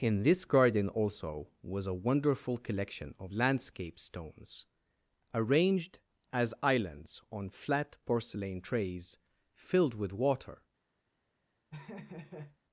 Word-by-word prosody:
In 110 -5 +2
this 185 +6 +6
garden 120 - +6
also 95 -9 -2
was 95 +2 -5
a 95 - -2
wonderful 125 +4 +1
collection 100 -4 -6
of 95 0 -12
landscape 110 -7 0
stones, 85 -5 -8 0.7
arranged 165 - +3 0.3
as 120 -3 +1
islands 115 - 0
on 100 -3 -7
flat 145 +8 -2
porcelain 105 -6 -2
trays 90 -5 -3 0.4
filled 175 -10 +2
with 100 -3 -4
water. 135 +5 -1
110 Hz, 100 wpm, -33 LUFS, 95-135 Hz, 0.7 s, this